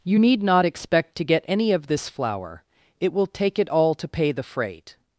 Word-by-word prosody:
You 200 +4 +3
need 230 0 +5
not 180 -2 +5
expect 165 -1 0
to 170 - -4
get 160 -1 +2
any 210 +3 +1
of 170 -6 -1
this 150 -1 -2
flour. 95 -7 -7 0.4
It 185 +1 0
will 195 0 +1
take 200 +2 -3
it 205 - +1
all 160 0 +3
to 170 - -10
pay 150 -3 -1
the 135 - -6
freight." - - -8
170 Hz, 220 wpm, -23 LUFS, 155-195 Hz, 0.4 s, need